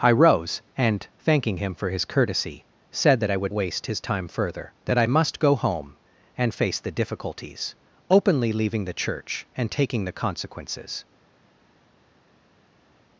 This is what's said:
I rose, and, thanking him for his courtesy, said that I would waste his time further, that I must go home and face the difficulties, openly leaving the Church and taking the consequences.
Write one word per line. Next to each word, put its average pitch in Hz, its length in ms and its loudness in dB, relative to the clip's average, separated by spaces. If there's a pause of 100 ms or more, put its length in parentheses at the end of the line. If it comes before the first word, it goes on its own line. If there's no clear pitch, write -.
I 123 80 6
rose, 117 520 4 (120)
and, 113 320 0 (120)
thanking 127 380 0
him 95 180 -2
for 92 160 -4
his 95 140 -2
courtesy, 92 600 -2 (260)
said 135 280 2
that 107 100 0
I 98 80 0
would 95 160 -2
waste 98 320 -2
his - 160 -6
time 95 260 -4
further, 87 460 -4 (120)
that 120 120 2
I 117 80 4
must 147 340 0
go 143 160 4
home 82 400 -4 (400)
and 117 180 0
face - 260 -2
the 98 120 -6
difficulties, - 840 -6 (340)
openly 147 420 4
leaving 107 340 0
the 90 80 -6
Church - 600 -6
and 120 140 -2
taking 123 360 0
the 90 60 -4
consequences. - 920 -8 (2250)